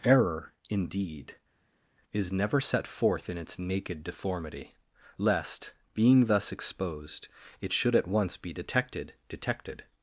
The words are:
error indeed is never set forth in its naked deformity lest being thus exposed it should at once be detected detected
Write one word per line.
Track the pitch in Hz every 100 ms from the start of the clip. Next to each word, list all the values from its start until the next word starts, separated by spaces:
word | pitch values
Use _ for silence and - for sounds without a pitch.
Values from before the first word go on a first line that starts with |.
error | 120 131 95 80 - _ -
indeed | 101 85 95 92 76 67 - _ _ _ _ _ _ _
is | 107 92
never | 92 104 139
set | - 113 -
forth | - 110 87 -
in | 87
its | 80 -
naked | 90 95 - 80
deformity | - - 98 90 78 71 - _ _ _ - -
lest | 104 90 - - - _ _
being | - 117 131 113
thus | 104 -
exposed | - - - 92 76 76 - - - - -
it | 95
should | - 123 117
at | -
once | 104 92 -
be | 87
detected | 80 87 127 127 87 67 - _
detected | - - 117 - - - _